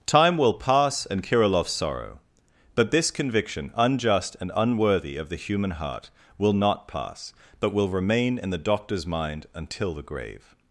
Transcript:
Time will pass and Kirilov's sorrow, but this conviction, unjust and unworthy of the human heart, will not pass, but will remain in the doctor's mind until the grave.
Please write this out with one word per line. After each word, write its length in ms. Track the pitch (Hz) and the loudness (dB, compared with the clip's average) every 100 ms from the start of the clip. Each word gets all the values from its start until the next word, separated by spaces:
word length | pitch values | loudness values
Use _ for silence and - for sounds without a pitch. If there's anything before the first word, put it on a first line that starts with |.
Time 320 | - 151 170 175 | 4 4 6 4
will 160 | 123 | 2
pass 520 | 104 - 131 143 - | 2 2 2 2 -2
and 180 | - 98 | -4 -6
Kirilov's 480 | - 120 104 92 82 | 0 4 4 2 0
sorrow, 480 | - 82 62 53 52 _ _ _ _ _ | -4 -4 -4 -10 -16 _ _ _ _ _
but 160 | - 110 | 0 2
this 200 | 156 160 | 2 0
conviction, 640 | - 139 110 - - 69 | -4 0 0 -2 -8 -6
unjust 640 | 107 120 135 117 98 - - | 0 2 2 2 2 0 -10
and 120 | 90 | -6
unworthy 640 | 95 113 113 107 95 73 69 | 0 0 2 4 2 0 -8
of 120 | 78 | -8
the 80 | 82 | -8
human 340 | - 101 98 | -4 -2 -2
heart, 400 | 78 73 60 - _ _ - | -4 -8 -8 -14 _ _ 0
will 160 | 104 | 2
not 340 | 101 101 98 - | 4 2 0 -6
pass, 460 | 78 57 - - _ - _ | -8 -8 -12 -20 _ -20 _
but 140 | 107 | -2
will 160 | 101 98 | 0 0
remain 500 | 92 95 113 123 123 | 0 0 0 0 -2
in 120 | 95 | -4
the 60 | 87 | -4
doctor's 480 | 78 104 - 101 | 0 0 0 -6
mind 420 | 85 82 78 76 - | -4 -4 -4 -8 -12
until 400 | 85 80 - 98 | -14 -12 -6 -6
the 120 | 76 | -6
grave. 540 | 69 69 57 50 _ _ _ | -10 -10 -10 -16 _ _ _